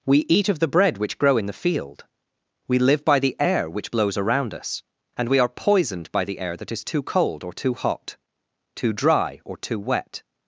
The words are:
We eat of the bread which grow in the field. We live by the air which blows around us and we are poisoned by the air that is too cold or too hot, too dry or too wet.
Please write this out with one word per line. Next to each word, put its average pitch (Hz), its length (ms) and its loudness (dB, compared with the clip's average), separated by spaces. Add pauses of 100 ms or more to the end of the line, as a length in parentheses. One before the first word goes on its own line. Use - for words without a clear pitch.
We 139 220 4
eat 196 220 4
of 165 100 0
the 156 80 2
bread 156 300 2
which 104 200 -4
grow 139 200 4
in 101 80 0
the 101 80 -4
field. 87 520 -4 (640)
We 127 120 2
live 135 260 4
by 143 140 4
the 135 200 -2
air 147 300 0
which 95 240 -6
blows 107 260 0
around 110 380 0
us - 280 -10 (360)
and 120 100 -2
we 135 100 4
are 123 100 4
poisoned 131 640 0
by 98 100 0
the 92 160 -6
air 87 160 -4
that 101 160 -10
is 113 140 -8
too 147 180 -2
cold 131 400 -2
or 90 100 -8
too 127 220 -2
hot, - 400 -4 (600)
too 113 160 0
dry 104 500 0
or 92 140 -10
too - 200 -6
wet. 107 460 -4 (240)